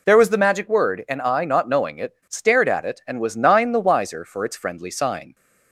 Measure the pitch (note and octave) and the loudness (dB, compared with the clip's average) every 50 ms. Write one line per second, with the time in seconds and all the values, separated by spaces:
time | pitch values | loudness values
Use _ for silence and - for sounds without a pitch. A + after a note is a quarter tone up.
0 | _ G3 G#3 A3 A#3 F#3+ G#3+ G#3 G3 G3+ G3 F#3+ G#3 - G#3+ G#3+ D#3 G2+ F#2 F#2 | _ 6 6 6 6 4 2 2 2 2 0 -2 -4 -2 0 0 0 0 -2 -4
1 | - - C3+ C3+ B2+ B2 B2+ C#3+ F3 D#3 C3 E3 D#3 A#2 C3 C#3+ A2 D#2+ D2+ D2+ | -6 -8 -8 -4 -2 -2 -2 -2 -2 0 0 0 0 0 0 0 0 -2 -6 -8
2 | G#2 - _ _ _ _ - - _ A3 A#3 C4 G#3+ C#3 G2 D#2+ D#2+ E2 - - | -10 -10 _ _ _ _ -16 -2 _ 2 2 4 2 2 0 -2 -2 -6 -8 -8
3 | _ - B2+ A#2+ A2+ A2+ G#2 A2+ A#2+ D#3 G3 A3 A#3 A#3+ A#3 A#3 F#3 F#3 E3+ B2 | _ -10 -6 -4 -4 -4 -2 2 4 4 6 4 2 0 -2 0 2 2 2 2
4 | G2+ - - D#2+ F2 - - G2 G#2 - - - - F#2 F2 E2 E2+ F2+ - - | 0 -4 -8 -14 -14 -12 -6 -6 -6 -6 -6 -6 -8 -8 -8 -6 -10 -10 -6 -4
5 | C#3+ B2+ G#2 D#2 C#2+ C#2+ - _ _ _ _ _ _ _ | -4 -4 -4 -6 -12 -16 -20 _ _ _ _ _ _ _